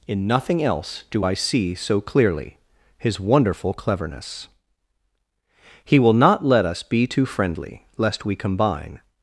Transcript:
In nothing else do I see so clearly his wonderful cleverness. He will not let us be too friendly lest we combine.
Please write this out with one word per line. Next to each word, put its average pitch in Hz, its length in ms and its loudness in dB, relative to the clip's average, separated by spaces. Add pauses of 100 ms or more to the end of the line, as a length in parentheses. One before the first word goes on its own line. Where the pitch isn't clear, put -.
In 98 200 -2
nothing 143 360 0
else 90 460 -4
do 104 160 -2
I 92 120 0
see 92 400 -2
so 101 260 -2
clearly 101 580 -2 (400)
his 104 220 -4
wonderful 98 540 0
cleverness. 85 760 -8 (1400)
He 143 140 4
will 120 140 6
not 156 320 4
let 120 220 4
us 85 160 -6
be 120 240 0
too 135 200 0
friendly 85 600 -4 (100)
lest 107 280 -2
we 101 120 -2
combine. 92 640 -2 (220)